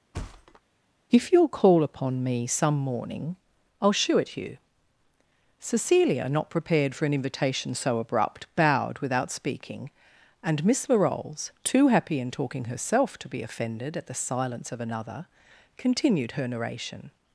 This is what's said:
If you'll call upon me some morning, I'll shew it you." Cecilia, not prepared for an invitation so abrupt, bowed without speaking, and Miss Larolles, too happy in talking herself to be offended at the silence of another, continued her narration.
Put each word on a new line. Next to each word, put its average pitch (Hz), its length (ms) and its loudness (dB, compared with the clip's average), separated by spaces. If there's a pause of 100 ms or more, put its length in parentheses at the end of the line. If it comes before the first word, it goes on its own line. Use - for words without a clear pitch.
(1120)
If 247 220 6
you'll 349 160 8
call 175 340 6
upon 127 400 -4
me 123 240 -2
some 147 320 0
morning, 135 560 -6 (460)
I'll 202 100 4
shew 262 260 0
it - 200 -2
you." - 220 -10 (1000)
Cecilia, 220 720 2
not 147 200 0
prepared 147 460 0
for - 100 -2
an 147 80 2
invitation 135 640 -2
so 120 240 0
abrupt, - 560 -2
bowed 127 440 2
without 127 300 -2
speaking, 117 600 -8 (500)
and 156 240 -2
Miss 240 220 2
Larolles, 175 640 0 (140)
too 277 240 6
happy 165 320 2
in 123 100 -4
talking 131 340 -6
herself 208 540 -2
to - 100 -16
be - 140 -8
offended 117 540 -8
at 147 100 -10
the 131 80 -10
silence 127 560 -4
of 123 80 -10
another, 117 480 -8 (500)
continued 233 560 2
her 135 140 -4
narration. 120 640 -8 (240)